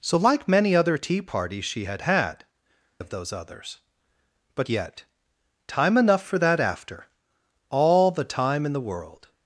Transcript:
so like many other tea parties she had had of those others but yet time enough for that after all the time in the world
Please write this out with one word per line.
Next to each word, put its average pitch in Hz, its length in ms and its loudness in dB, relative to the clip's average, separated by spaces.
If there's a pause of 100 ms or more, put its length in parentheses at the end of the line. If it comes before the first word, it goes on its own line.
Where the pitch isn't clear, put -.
so - 160 -2
like 254 300 2
many 196 280 4
other 165 220 4
tea 180 260 -4
parties 98 440 -6
she 104 200 -6
had 98 180 -8
had 156 420 -2 (520)
of - 120 -16
those 90 220 -8
others - 460 -14 (760)
but 131 120 -2
yet 101 380 -6 (640)
time 175 280 0
enough 208 280 4
for - 160 -4
that 165 200 2
after 92 460 -6 (640)
all 175 420 4
the 156 120 -4
time 139 420 -2
in 147 80 -4
the 139 80 -4
world 85 480 -10 (160)